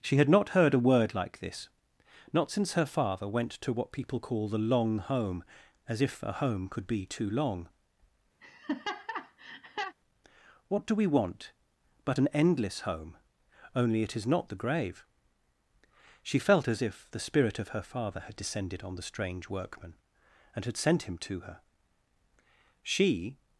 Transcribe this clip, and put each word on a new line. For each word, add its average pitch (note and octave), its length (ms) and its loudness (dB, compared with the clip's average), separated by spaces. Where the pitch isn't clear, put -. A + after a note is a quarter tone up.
She - 160 2
had C#3+ 120 6
not G3+ 200 6
heard D#3+ 240 6
a C3+ 60 6
word A#2+ 340 6
like - 260 -4
this - 300 -10
not D#3 160 2
since G3+ 240 -2
her E3 120 2
father G2+ 420 -2
went A#2 240 -2
to - 220 -4
what A2+ 180 -4
people - 260 -6
call G#2+ 300 -4
the G#2+ 100 -2
"long A2 420 2
home" G2 440 -2
as A2+ 100 -4
if - 240 -2
a - 80 -6
home G2 380 -2
could G2 180 -8
be G#2 180 -2
too G#2+ 240 -6
long! G2+ 380 -2
What G3+ 200 -2
do A3 80 2
we G#3 120 2
want B2 460 0
but C3 140 2
an C3+ 160 6
endless D3 480 4
home? D#2+ 360 -6
only A2+ 260 4
it G#2+ 140 -4
is G#2 100 -4
not D#3 220 2
the G#2 60 -8
grave! A2+ 500 -4
She - 160 0
felt F#3 280 6
as A2+ 160 0
if - 280 -6
the A2+ 100 -10
spirit B2 380 2
of G#2+ 100 -6
her G2+ 140 -6
father G#2 380 -6
had - 160 -14
descended F#2+ 460 -6
on F#2 120 -8
the F#2 80 -10
strange F2+ 480 -6
workman, F#2 440 -8
and G2+ 80 -6
had A#2 140 -6
sent E3 240 2
him F2 160 -8
to F#2 220 -6
her. - 200 -16
She B2+ 540 0